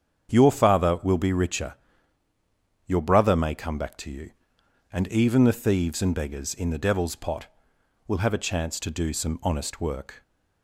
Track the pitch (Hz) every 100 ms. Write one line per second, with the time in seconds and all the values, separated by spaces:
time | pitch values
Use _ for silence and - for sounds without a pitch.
0 | _ _ - 110 139 - 110 95 85 87
1 | 95 90 95 92 87 - 69 - _ _
2 | _ _ _ _ _ _ _ _ - 90
3 | 80 95 107 85 80 76 82 73 73 -
4 | - 69 80 _ _ _ _ _ _ 90
5 | 92 113 117 127 120 107 110 98 85 -
6 | 92 80 73 71 69 - 87 78 98 98
7 | 85 - - 76 - _ _ _ _ _
8 | - 98 113 101 - 87 80 - - 80
9 | 82 78 80 78 92 76 - - 82 67
10 | - - _ _ _ _